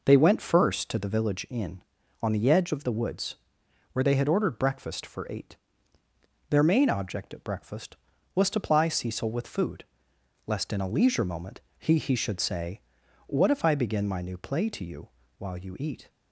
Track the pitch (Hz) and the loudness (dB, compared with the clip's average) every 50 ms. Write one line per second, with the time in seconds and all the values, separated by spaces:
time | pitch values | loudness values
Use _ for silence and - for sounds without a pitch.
0 | _ - 143 131 143 175 - - - - - 175 180 104 - - - _ - 107 | _ 8 8 8 8 6 4 2 0 2 4 4 4 4 0 -4 -6 _ -4 -4
1 | 98 98 104 110 113 107 95 95 - _ 127 120 101 78 85 90 _ _ _ _ | -2 0 0 0 0 0 -2 -4 -6 _ -6 -6 -4 -6 -8 -12 _ _ _ _
2 | _ _ _ _ - 110 110 104 107 127 156 185 180 - 151 139 - 127 107 110 | _ _ _ _ -2 0 0 2 4 4 4 4 2 0 -4 -4 -2 -4 -2 -2
3 | 120 85 87 95 - - - _ _ _ _ _ _ _ _ _ _ _ _ 131 | -2 -4 -4 -6 -10 -12 -12 _ _ _ _ _ _ _ _ _ _ _ _ 0
4 | 131 139 143 135 135 135 165 208 214 170 117 _ 131 135 - - - - - - | 2 4 4 4 4 2 2 2 2 0 0 _ 0 0 0 -2 -8 -8 -8 -8
5 | - - - 98 - - 113 110 - _ - _ _ _ _ _ _ _ _ _ | -12 -10 -10 -10 -8 -6 -8 -10 -10 _ -20 _ _ _ _ _ _ _ _ _
6 | _ _ _ _ _ _ _ _ _ _ 147 147 151 160 190 254 294 262 123 98 | _ _ _ _ _ _ _ _ _ _ 4 4 4 6 4 4 4 2 2 0
7 | 95 90 - 101 - _ - - _ - 98 - - - 110 110 - - - _ | -2 -4 -6 -8 -8 _ -16 -10 _ -6 -6 -6 -6 -12 -12 -12 -12 -16 -20 _
8 | _ _ _ _ _ _ _ - 196 - - 208 - - 156 151 160 165 - - | _ _ _ _ _ _ _ 0 0 2 0 -4 0 2 4 4 4 2 -2 -4
9 | - 117 - - - 110 113 120 - - - - 180 - 85 - - _ _ _ | -4 -4 -4 -4 -4 -2 -4 -4 -6 -4 -2 -2 -2 -2 -4 -10 -18 _ _ _
10 | _ _ _ _ _ _ _ _ _ - 110 101 - - 107 98 95 92 104 143 | _ _ _ _ _ _ _ _ _ -4 -4 -4 -2 -4 -2 -2 -2 -2 0 2
11 | 233 254 - - 107 90 87 82 85 95 - - _ _ _ _ - - 165 151 | 2 2 2 0 -2 -2 -4 -6 -8 -10 -14 -16 _ _ _ _ 0 2 2 2
12 | - - 131 117 - - 98 - - - 98 87 85 85 95 - _ _ _ _ | 2 0 -2 -2 -2 -4 -4 -4 -4 -4 -4 -4 -4 -6 -8 -10 _ _ _ _
13 | _ _ _ _ _ - - 135 175 226 285 - - 165 151 143 131 98 110 101 | _ _ _ _ _ -6 0 0 2 2 2 0 2 0 2 2 0 0 0 -2
14 | 101 101 95 90 90 90 90 90 - - 135 156 214 226 - - 90 85 82 71 | 0 0 -2 -2 -4 -6 -8 -10 -8 -4 -4 -2 -2 -4 -4 -8 -10 -8 -8 -12
15 | - _ _ _ _ _ _ _ 98 95 90 90 92 95 92 - 139 160 - - | -12 _ _ _ _ _ _ _ -8 -8 -6 -6 -8 -10 -8 -6 -6 -6 -6 -8
16 | - _ _ _ _ _ | -14 _ _ _ _ _